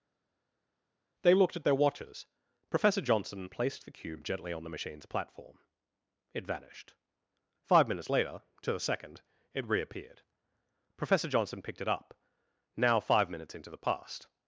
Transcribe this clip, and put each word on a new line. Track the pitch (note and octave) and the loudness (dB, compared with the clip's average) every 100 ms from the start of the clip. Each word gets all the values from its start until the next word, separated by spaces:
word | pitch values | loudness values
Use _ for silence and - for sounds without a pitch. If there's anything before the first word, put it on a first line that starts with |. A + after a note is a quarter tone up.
| _ _ _ _ _ _ _ _ _ _ _ _ | _ _ _ _ _ _ _ _ _ _ _ _
They | F3+ | 4
looked | F#3+ F#3 D#3+ | 6 4 2
at | |
their | D3 C#3 | 2 4
watches. | C#3+ - - - - _ _ _ _ | 4 2 -14 -14 -18 _ _ _ _
Professor | - G#3 F#3+ | 2 4 2
Johnson | B2 A2 F#2+ G2 F#2 | 2 2 2 -8 -10
placed | - C3 - - | -2 -2 -2 -16
the | |
cube | - E2 D#2 | -12 -10 -8
gently | D2 F#2+ F2 | -4 -4 -4
on | E2 | -6
the | E2 | -6
machine's | D#2+ - D2+ - | -8 -8 -10 -4
platform. | G#2+ F2 - - - _ _ _ _ _ _ _ | -4 -4 -12 -18 -20 _ _ _ _ _ _ _
It | - F#2+ | -10 -6
vanished. | E2 C2 - - _ _ _ _ _ _ _ | -8 -8 -20 -20 _ _ _ _ _ _ _
Five | _ F3 B2 | _ 4 6
minutes | F#2 E2 | -2 0
later, | C3+ D#2 F2 _ _ | 0 0 -6 _ _
to | - | -4
the | F#2+ | -4
second, | - A#2 D2+ D2+ _ _ _ | -2 -4 -6 -18 _ _ _
it | C#3 A#2 | -10 -2
reappeared. | G#2 D#2 G2+ C2+ - _ _ _ _ _ _ _ _ | -2 -2 -10 -12 -20 _ _ _ _ _ _ _ _
Professor | D3 G3 D#3 | 0 0 2
Johnson | B2 G#2 G2+ | 0 0 -6
picked | - - | -10 -6
it | G2+ | -4
up. | G2+ _ - _ _ _ _ _ - | -4 _ -20 _ _ _ _ _ 0
"Now | A#2+ A2+ | 2 2
five | - A2+ F#2 | 4 2 2
minutes | E2 D#2+ | -4 -10
into | E2+ E2 | -14 -14
the | D#2+ | -6
past." | - G#2 - - - _ | -4 -4 -6 -16 -16 _